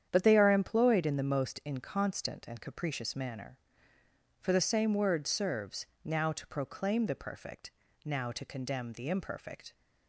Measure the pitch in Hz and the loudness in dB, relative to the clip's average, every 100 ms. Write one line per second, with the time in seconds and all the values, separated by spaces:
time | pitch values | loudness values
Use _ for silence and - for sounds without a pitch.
0 | _ 185 214 214 202 196 190 220 247 214 | _ 4 8 8 8 6 2 4 6 4
1 | 151 139 135 139 131 - - 131 - 196 | 2 0 2 0 0 -4 -8 -8 -4 -2
2 | 202 - - - - 117 - - 165 - | 0 -2 -8 -8 -10 -10 -10 -4 -4 -4
3 | 117 135 131 113 101 131 _ _ _ _ | -6 -4 -6 -6 -12 -16 _ _ _ _
4 | _ _ _ _ - 185 - 220 220 202 | _ _ _ _ 0 2 2 2 2 2
5 | 208 165 143 - 196 120 101 - - _ | 2 2 0 -4 -2 -2 -6 -12 -14 _
6 | 131 160 160 151 - - 135 - 196 226 | -4 -2 -2 -4 -6 -6 -6 -4 0 0
7 | 214 - - - - - - _ _ _ | 0 -2 -6 -10 -12 -12 -18 _ _ _
8 | 147 139 123 - 135 135 127 135 120 113 | -4 -4 -4 -6 -8 -8 -4 -4 -6 -6
9 | 131 190 - - - - - _ _ _ | -4 -2 -4 -10 -10 -12 -16 _ _ _